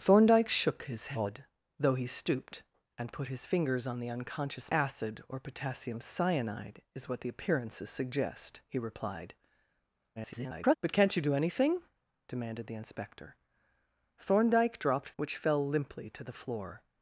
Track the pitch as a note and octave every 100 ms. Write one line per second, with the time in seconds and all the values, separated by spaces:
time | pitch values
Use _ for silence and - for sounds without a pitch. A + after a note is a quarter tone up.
0 | - G3+ A3 A3+ A3+ - - - - A2+
1 | - C3 G#2 G#2 - _ _ _ C#3 C3
2 | B2+ - - C3 - - _ _ _ -
3 | A#2+ - C3 C3 - F3+ D3 B2+ B2 A#2+
4 | A#2+ A#2+ B2 - C#3 - - D#3+ C#3 -
5 | A2 A2 - C3 - - C3+ B2 - A2+
6 | - - F3+ D#3+ A2+ G#2 G#2+ - _ C#3
7 | - B2 B2 - - D3+ A2+ - - -
8 | C3 C3+ G#2 - - - _ C3 A2+ -
9 | G#2 F#2 E2+ - _ _ _ _ _ _
10 | _ A2 A2 A#2+ B2+ E2 - D#4+ - -
11 | G3+ - D3 C#3 E3 - C#4+ F4 - _
12 | _ _ - B2 A#2 A2+ A2 A2 A2 -
13 | A2 - - - _ _ _ _ _ _
14 | _ _ - G3+ A3+ A3+ A#3 - D3 C3+
15 | - - D3+ - D#3+ D3 C#3+ D3+ C#3 -
16 | A2 - A#2 - - A2+ F#2 G2 _ _